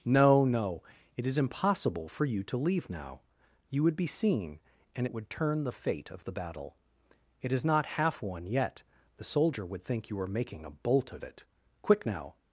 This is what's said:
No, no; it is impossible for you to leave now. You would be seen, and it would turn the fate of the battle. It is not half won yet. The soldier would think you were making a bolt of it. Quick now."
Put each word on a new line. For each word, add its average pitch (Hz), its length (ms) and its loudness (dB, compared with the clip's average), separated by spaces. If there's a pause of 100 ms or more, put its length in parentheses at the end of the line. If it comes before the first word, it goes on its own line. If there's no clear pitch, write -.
No, 139 420 8
no; 107 360 0 (340)
it 123 120 -4
is 131 100 0
impossible 131 680 0
for - 180 -2
you 110 180 -2
to 123 140 -4
leave 170 320 -2
now. 71 320 -8 (480)
You 139 140 0
would 160 120 4
be 175 120 -2
seen, 104 520 0 (360)
and 123 100 -2
it 123 100 -2
would 110 160 -8
turn 151 340 -2
the 131 80 -2
fate - 380 -6
of - 140 -14
the - 80 -6
battle. 82 440 -8 (680)
It 123 100 -4
is 131 140 0
not 156 200 2
half - 360 -2
won 90 240 -6
yet. 117 380 -2 (340)
The - 60 -10
soldier 147 420 0
would 95 180 -8
think 117 260 -4
you 107 60 -4
were 95 120 -2
making 98 380 -4
a 73 60 -10
bolt 123 400 0
of 73 120 -12
it. - 200 -16 (380)
Quick 208 240 4
now." 82 300 -4 (180)